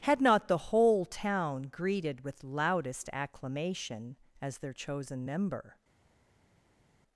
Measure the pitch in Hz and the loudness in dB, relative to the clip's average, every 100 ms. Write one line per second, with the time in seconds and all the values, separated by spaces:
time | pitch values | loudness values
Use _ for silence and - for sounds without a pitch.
0 | - 285 262 214 - 175 - 220 233 208 | 4 6 6 6 4 0 4 6 6 6
1 | 170 - 208 196 160 135 135 - 185 196 | 0 -4 -2 0 0 -4 -8 -4 -2 0
2 | 160 127 135 - 135 143 156 180 165 170 | -2 -4 -8 -10 -8 0 2 2 -2 -8
3 | - 135 139 - 135 139 175 185 - 110 | -8 -6 -8 -8 -6 -4 -4 -4 -8 -10
4 | 120 135 _ _ 139 127 143 127 - 143 | -10 -14 _ _ -10 -8 -10 -8 -6 -6
5 | 135 131 127 156 196 120 - _ _ _ | -6 -8 -4 -2 -2 -4 -10 _ _ _
6 | _ _ _ _ _ _ _ _ _ _ | _ _ _ _ _ _ _ _ _ _
7 | _ | _